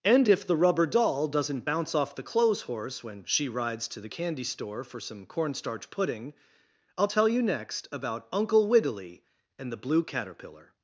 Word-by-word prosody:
And 250 Hz, +5 st, +7 dB
if 200 Hz, -3 st, +5 dB
the 175 Hz, -, +3 dB
rubber 170 Hz, 0 st, +4 dB
doll 155 Hz, -8 st, +2 dB
doesn't 145 Hz, -2 st, -2 dB
bounce 160 Hz, +2 st, -1 dB
off 140 Hz, -2 st, 0 dB
the -, -, -8 dB
clothes 230 Hz, -3 st, +2 dB
horse 120 Hz, +2 st, -6 dB
when 100 Hz, -5 st, -12 dB
she 145 Hz, -2 st, +2 dB
rides 115 Hz, -1 st, -3 dB
to -, -, -9 dB
the 105 Hz, -, -11 dB
candy 160 Hz, +3 st, -5 dB
store 120 Hz, -2 st, -5 dB
for 125 Hz, -1 st, -12 dB
some 100 Hz, -2 st, -10 dB
cornstarch 140 Hz, -, -4 dB
pudding, 145 Hz, -, -4 dB, 0.7 s
I'll 205 Hz, -, +5 dB
tell 215 Hz, +2 st, +4 dB
you 240 Hz, +2 st, +2 dB
next 230 Hz, -, -2 dB
about -, -, -5 dB
Uncle 215 Hz, +1 st, +4 dB
Wiggily 100 Hz, -, +2 dB, 0.3 s
and 130 Hz, -2 st, -8 dB
the 115 Hz, -, -6 dB
blue 155 Hz, +9 st, +1 dB
caterpillar. -, -, -8 dB
150 Hz, 185 wpm, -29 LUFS, 120-195 Hz, 0.7 s, And